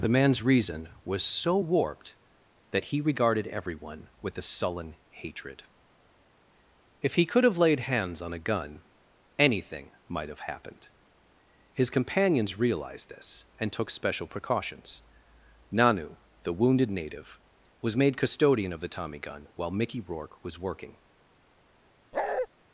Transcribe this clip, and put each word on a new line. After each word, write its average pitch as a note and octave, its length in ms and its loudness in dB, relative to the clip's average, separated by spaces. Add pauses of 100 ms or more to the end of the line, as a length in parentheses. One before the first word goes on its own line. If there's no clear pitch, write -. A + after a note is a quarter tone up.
The A#2+ 180 4
man's C3+ 220 4
reason G2 480 2 (160)
was F#2+ 180 -2
so - 360 0
warped D#3 580 -2 (540)
that - 240 -2
he D3 60 0
regarded A#2+ 480 2
everyone D#2 640 -8 (120)
with - 160 -6
a F2 40 -6
sullen F2 540 -4 (120)
hatred. - 560 -14 (1400)
If - 140 0
he E3+ 100 4
could A#3+ 160 4
have A3 160 4
laid D#3+ 220 6
hands F#2+ 420 -2
on F2 100 -6
a E2+ 60 -6
gun, D#2+ 440 -4 (580)
anything F#2+ 500 2 (180)
might D#2+ 200 -4
have D2 180 -12
happened. - 440 -12 (840)
His B2+ 160 2
companions B2+ 680 2
realized D#2 500 -2
this - 360 -12 (120)
and A2 140 -2
took - 180 -4
special - 380 -2
precautions. - 760 -6 (720)
Nanu, G2+ 440 4 (260)
the F2+ 100 -2
wounded B2 380 4
native, D#2 500 -8 (400)
was A2 160 -2
made C#3 220 4
custodian A#2+ 540 4
of E2 80 -8
the E2+ 80 -6
tommy D2+ 300 -8
gun D2 360 -12
while E2+ 160 -4
Mickey A2+ 300 -2
Rourke D#2+ 440 -10
was E2+ 140 -10
working. D#2+ 400 -10 (1700)